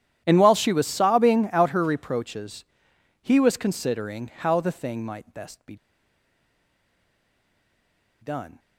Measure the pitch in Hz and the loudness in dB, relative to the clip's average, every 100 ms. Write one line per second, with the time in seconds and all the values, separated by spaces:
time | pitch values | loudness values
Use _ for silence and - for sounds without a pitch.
0 | _ _ - 175 208 214 233 160 143 - | _ _ 2 6 6 4 2 0 -2 0
1 | 196 233 233 226 214 170 175 180 165 147 | 2 4 4 2 0 2 2 2 -2 -4
2 | - 123 117 107 104 - _ _ _ _ | -6 -6 -6 -12 -14 -16 _ _ _ _
3 | _ _ - 269 254 - 214 - 135 113 | _ _ 0 4 4 2 -4 -4 -4 -4
4 | 104 107 120 - 165 170 175 - 131 113 | -6 -10 -12 -6 0 0 0 -6 -8 -8
5 | 113 107 - 113 - - - 101 _ _ | -8 -12 -14 -16 -16 -18 -20 -20 _ _
6 | _ _ _ _ _ _ _ _ _ _ | _ _ _ _ _ _ _ _ _ _
7 | _ _ _ _ _ _ _ _ _ _ | _ _ _ _ _ _ _ _ _ _
8 | _ _ 113 147 87 - _ | _ _ -10 -10 -10 -18 _